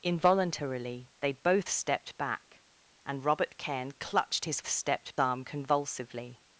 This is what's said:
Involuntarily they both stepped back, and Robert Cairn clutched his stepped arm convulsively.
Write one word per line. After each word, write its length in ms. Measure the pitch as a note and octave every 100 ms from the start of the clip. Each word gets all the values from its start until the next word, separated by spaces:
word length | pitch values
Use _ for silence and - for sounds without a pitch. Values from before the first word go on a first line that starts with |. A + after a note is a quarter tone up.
Involuntarily 1040 | F3 F3 F3+ F#3+ F3+ - C#3+ B2+ B2 B2 B2+ _
they 140 | C#3+
both 360 | C3+ F3 G3 -
stepped 500 | - - C#3 - -
back, 440 | C#3 A2+ _ - _ _ _ _
and 200 | - C#3
Robert 320 | C3+ D3+ - -
Cairn 340 | - C3+ B2+ -
clutched 460 | - G3 - -
his 160 | E3 D3 -
stepped 500 | - - C#3 - -
arm 240 | C3 B2+
convulsively. 960 | C3 D3 C3+ C#3+ C#3+ - A#2+ A#2+ A#2+ A#2+ _